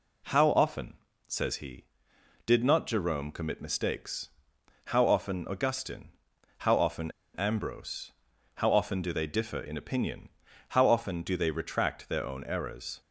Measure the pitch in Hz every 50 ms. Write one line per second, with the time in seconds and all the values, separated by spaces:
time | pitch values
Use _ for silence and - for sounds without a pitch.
0 | _ _ _ _ - - - 139 156 156 - - 147 - - - 64 55 - _
1 | _ _ _ _ _ _ - - - 65 - - - 67 62 58 _ _ _ _
2 | _ _ _ _ _ _ _ _ _ - 120 113 120 131 147 - - - 117 104
3 | 85 85 78 73 71 73 - - 80 78 69 - 76 78 - - - 98 67 -
4 | - - - - - - _ _ _ _ _ _ _ _ _ _ _ - - 123
5 | 123 82 104 95 - - 95 90 - - 98 95 135 131 127 - - - 65 50
6 | - - _ _ _ _ _ _ _ _ _ _ - 113 113 76 85 80 - -
7 | 80 80 - _ _ _ _ - 98 104 113 104 82 69 57 55 - - - -
8 | - - _ _ _ _ _ _ _ _ _ - 113 113 92 104 98 - 98 95
9 | 85 90 80 80 80 78 - 107 113 - - 69 - - 78 76 - - 135 127
10 | 113 80 58 50 - - _ _ _ _ - - _ _ - 127 131 107 117 110
11 | - 104 87 85 82 - 92 82 85 82 73 80 80 - - - 107 80 - -
12 | - _ 82 76 - 67 67 67 - - 90 90 78 60 57 62 - - - -
13 | _ _